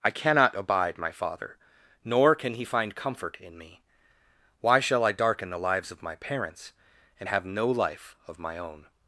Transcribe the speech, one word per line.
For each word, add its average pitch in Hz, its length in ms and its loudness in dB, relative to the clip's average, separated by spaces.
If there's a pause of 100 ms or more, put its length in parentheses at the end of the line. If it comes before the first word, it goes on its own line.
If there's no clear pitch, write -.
I 107 80 4
cannot 147 440 2
abide 95 420 0
my 82 140 -6
father; - 460 -8 (460)
nor 131 320 6
can 123 200 -6
he 120 100 -6
find 110 300 -2
comfort 113 440 -8
in 85 180 -18
me. 82 240 -20 (760)
Why 120 200 6
shall 127 240 2
I 107 80 4
darken 107 380 0
the 90 80 -6
lives 92 340 -2
of 87 120 -16
my 82 120 -8
parents 107 580 -8 (460)
and 95 100 -8
have 95 180 0
no 104 220 -2
life 107 480 -2 (120)
of 80 120 -16
my 82 180 -8
own? 78 300 -12 (200)